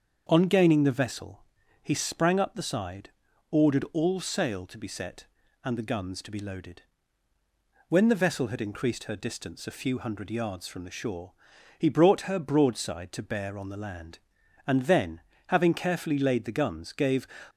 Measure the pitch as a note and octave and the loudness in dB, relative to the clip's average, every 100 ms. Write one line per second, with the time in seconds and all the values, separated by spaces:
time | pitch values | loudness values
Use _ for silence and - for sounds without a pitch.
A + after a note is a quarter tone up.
0 | _ _ - E3 F3+ G3 F3 D3+ C#3+ B2 | _ _ 4 4 6 6 8 6 4 2
1 | B2 - F#2 G2 _ _ _ _ - C#3+ | -2 -4 -14 -18 _ _ _ _ -4 -4
2 | - - E3+ F#3+ G3 G3+ - A#2+ F#2 F#2+ | -4 0 2 2 -2 -6 -8 -6 -8 -12
3 | - _ _ _ _ D#3 D3+ C#3 - E3 | -18 _ _ _ _ 4 4 4 0 -2
4 | E3+ F#3+ - - D3+ G2 F#2 A2 G#2 - | 0 -2 -4 -2 -2 -4 -8 -12 -12 -10
5 | F2+ - - _ _ _ C3 A#2 A2 A2+ | -10 -10 -20 _ _ _ -6 -4 -4 -4
6 | F#2 F#2 - G#2 G2+ F#2+ F2 F2 _ _ | -4 -10 -10 -10 -8 -10 -14 -20 _ _
7 | _ _ _ _ _ _ _ _ _ E3+ | _ _ _ _ _ _ _ _ _ 4
8 | A3+ G3+ F3 - B2 A#2+ G#2 G2+ B2+ A2 | 6 4 0 0 -4 -2 -6 -2 -2 -2
9 | - G#2 A#2+ - F#2 E2+ - - C3+ B2 | -8 -8 -8 -8 -12 -12 -12 -6 -4 -4
10 | A#2+ G#2 F#2+ A2+ A2 F#2 - F#2 F2+ - | -6 -8 -6 -6 -6 -8 -12 -12 -12 -8
11 | B2+ F2 F2+ _ _ - - _ D#3+ C3+ | -6 -8 -10 _ _ -20 -20 _ 0 6
12 | F3 F#3+ - F#3+ C#3+ C#3+ C#3 A2 - E2 | 6 6 0 -6 2 4 4 2 -8 -8
13 | F#2 - G#2+ G#2+ G2 G2+ G2 G2 G#2 F2 | -8 -10 -6 -6 -4 -8 -10 -8 -8 -10
14 | E2 - _ _ _ _ - C3 C3 F3 | -14 -18 _ _ _ _ 0 2 4 4
15 | F2 D#2+ _ _ - F3+ F3 E3 F3+ E3+ | 2 -8 _ _ 0 4 4 2 -2 -2
16 | E3 C#3+ C3+ B2 A2 A2 C3 D#2+ E2+ - | -2 0 2 2 0 -2 -2 -4 -12 -2
17 | C#3 C3 - - - | 0 0 -2 -18 -18